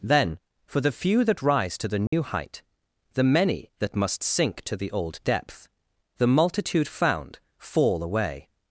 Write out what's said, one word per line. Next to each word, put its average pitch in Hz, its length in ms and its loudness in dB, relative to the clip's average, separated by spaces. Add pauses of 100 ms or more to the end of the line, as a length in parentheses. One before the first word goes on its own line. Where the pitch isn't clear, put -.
Then, 107 380 2 (260)
for - 160 -2
the 139 100 2
few 208 340 2
that 202 160 0
rise 135 360 0
to - 100 -4
the 101 120 -2
new 147 240 0
height, - 400 -8 (500)
The 131 100 2
many 139 460 2 (100)
that 104 140 -2
must 98 300 -2
sink - 380 -2
to - 160 -6
the 95 140 -6
old 85 320 -4
depth, - 440 -4 (500)
The 123 100 4
multitude 156 600 2
found 87 520 -4 (180)
fall 110 440 0
away! 85 460 -4 (220)